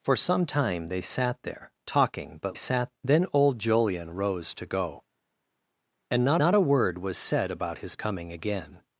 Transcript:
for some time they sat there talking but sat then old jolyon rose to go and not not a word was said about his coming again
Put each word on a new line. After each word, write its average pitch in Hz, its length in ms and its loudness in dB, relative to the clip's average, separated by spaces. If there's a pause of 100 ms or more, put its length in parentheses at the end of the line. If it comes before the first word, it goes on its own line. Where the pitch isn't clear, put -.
for 135 120 2
some 185 320 2
time 92 400 -2
they 90 140 -2
sat 127 420 0
there - 300 -10 (120)
talking 80 560 0
but 92 160 -4
sat 123 500 -2
then 151 280 4
old 143 280 4
jolyon 107 520 2
rose 92 440 -4
to 90 100 -10
go 87 380 -4 (1080)
and 123 140 2
not 147 180 2
not 170 180 4
a 208 60 4
word 127 380 2
was 92 200 -4
said 104 320 0
about 85 300 -6
his - 160 -4
coming 85 360 -4
again 87 480 -6 (200)